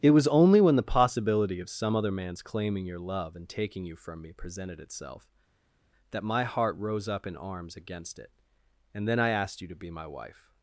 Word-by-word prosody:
It 145 - +8
was 150 -1 +6
only 175 +8 +8
when 165 -8 +7
the 125 - +2
possibility 110 -6 +1
of 90 - -11
some 110 0 -3
other 110 -2 -1
man's 90 -2 -8
claiming 105 -4 -5
your 90 -1 -10
love 90 -2 -8
and 85 0 -16
taking 95 -1 -7
you 85 -2 -12
from 80 0 -15
me 80 - -17
presented 90 0 -13
itself, - - -14 0.8
that 110 -2 -7
my 115 +3 -1
heart 120 -2 -2
rose 105 0 -5
up 100 -2 -6
in 90 -3 -10
arms 90 -3 -12
against 85 -2 -13
it, - - -19 0.6
and 105 +1 -6
then 115 +1 +1
I 115 0 +3
asked 100 -3 -3
you 90 - -12
to 90 - -15
be 85 -3 -14
my 80 -1 -12
wife." - - -16
100 Hz, 215 wpm, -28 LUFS, 90-110 Hz, 0.8 s, It